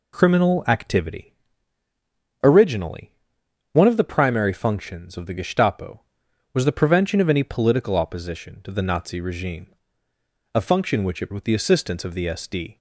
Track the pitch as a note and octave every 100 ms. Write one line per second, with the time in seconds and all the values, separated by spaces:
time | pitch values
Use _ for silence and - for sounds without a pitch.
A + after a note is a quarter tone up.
0 | _ - F3+ F3+ F3+ F3+ - A2+ - G2
1 | D#2+ - - _ _ _ _ _ _ _
2 | _ _ _ _ C3+ E3+ G3+ G#2+ E2+ -
3 | - _ _ _ _ _ _ C#3+ G#3+ A3+
4 | - - C3+ A2+ G2+ F2+ A#2 G#2 - F2
5 | E2+ F2+ F2 F2 F2+ - G#2+ - - -
6 | _ _ _ _ _ C3 C3+ - D3+ F3
7 | G3 G3+ F3 C#3+ C3+ - A2+ B2 A2 F#2
8 | D#2+ F2+ F2 E2 - G2 - G2 F#2 F2
9 | - F2+ F2+ F2 F2+ D#2+ - _ _ _
10 | _ _ _ _ _ A2+ - F#3 F#3+ A#2+
11 | F#2+ - F#2 G2+ - A2 - F3+ - F2+
12 | F#2 F2 E2+ E2 - F#2 E2 -